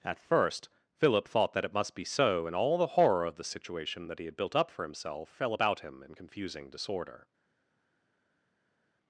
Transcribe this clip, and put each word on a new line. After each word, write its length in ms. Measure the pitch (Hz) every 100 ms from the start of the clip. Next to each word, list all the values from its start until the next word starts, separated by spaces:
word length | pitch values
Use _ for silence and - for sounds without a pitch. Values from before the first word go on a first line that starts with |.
At 160 | 92 85
first 500 | _ 165 87 - - _ _ _
Philip 260 | 151 104 -
thought 260 | 113 98
that 120 | 95
it 80 | -
must 220 | 104 104
be 80 | -
so 420 | 85 - 127 90
and 100 | 82
all 220 | 87 123 175
the 100 | 170
horror 380 | - 156 92
of 100 | 85
the 80 | 76
situation 640 | - 85 - 85 76 - 85
that 120 | 82
he 60 |
had 120 | 82 76
built 180 | 98
up 140 | 143 170
for 140 | -
himself 460 | 80 76 82 76 80
fell 240 | - 127
about 280 | 107 107 95
him 240 | 78 67
in 120 | 69
confusing 560 | - 85 - 92 76 69
disorder. 580 | 67 - 95 71 62 - _ _ _ _ _ _ _ _ _ _ _ _ _ _ _ _ _